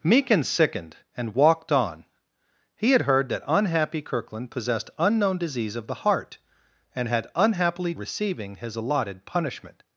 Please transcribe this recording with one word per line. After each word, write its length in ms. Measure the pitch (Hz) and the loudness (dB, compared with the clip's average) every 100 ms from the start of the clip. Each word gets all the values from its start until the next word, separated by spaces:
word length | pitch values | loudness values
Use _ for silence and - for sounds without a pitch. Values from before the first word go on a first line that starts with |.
Meekin 400 | 156 247 262 196 | 6 4 4 2
sickened, 540 | 131 - - 95 82 - _ | 2 2 2 0 -10 -18 _
and 200 | - 113 | -6 -4
walked 360 | 107 151 160 - | 4 4 4 2
on. 340 | 143 98 80 - _ _ _ _ _ _ | 2 2 -4 -18 _ _ _ _ _ _
He 160 | _ 233 | _ 2
had 120 | 262 | 2
heard 260 | 135 135 131 | 4 2 2
that 140 | 104 - | -4 0
unhappy 540 | 170 208 165 156 156 | 0 2 0 0 -4
Kirkland 480 | 143 123 113 110 123 | -4 -6 -4 -10 -8
possessed 400 | 127 113 113 - - | -4 -2 -2 -4 0
unknown 400 | 180 226 202 185 | 2 2 0 0
disease 380 | 165 131 107 | -4 -2 -4
of 100 | 113 | -4
the 160 | 110 123 | -8 -2
heart, 340 | 208 160 - - _ _ _ _ _ | 0 0 -2 -20 _ _ _ _ _
and 120 | - 117 | -6 0
had 200 | 117 110 | 0 -2
unhappily 580 | - 220 180 175 175 175 | 0 2 2 -2 0 -6
receiving 600 | 160 101 - 208 143 98 92 | -4 -8 -4 -4 -4 -8 -8
his 200 | 117 110 | -6 -4
allotted 480 | 117 143 104 95 | -2 -2 -2 -8
punishment. 580 | - 175 151 - 90 _ _ | -4 -2 -2 -6 -16 _ _